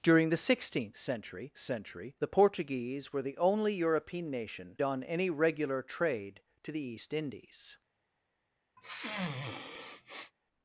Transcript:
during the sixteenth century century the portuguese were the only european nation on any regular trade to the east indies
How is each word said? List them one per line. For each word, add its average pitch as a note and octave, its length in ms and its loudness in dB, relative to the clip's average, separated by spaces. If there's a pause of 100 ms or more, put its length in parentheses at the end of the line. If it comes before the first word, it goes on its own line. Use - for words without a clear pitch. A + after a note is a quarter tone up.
during E3 280 8
the E3 60 4
sixteenth D#3 600 4
century A2+ 600 -4
century A2 600 -6
the - 140 -2
portuguese C#3+ 760 2
were C#3 100 -2
the C3+ 140 -6
only G#3 380 2
european E3 560 0
nation G2+ 520 -8
on C3+ 220 0
any F3+ 260 -2
regular D3 520 2
trade A2 580 -2 (240)
to D#3 80 -10
the D#3 80 -4
east A#2+ 320 -6
indies - 640 -6 (3000)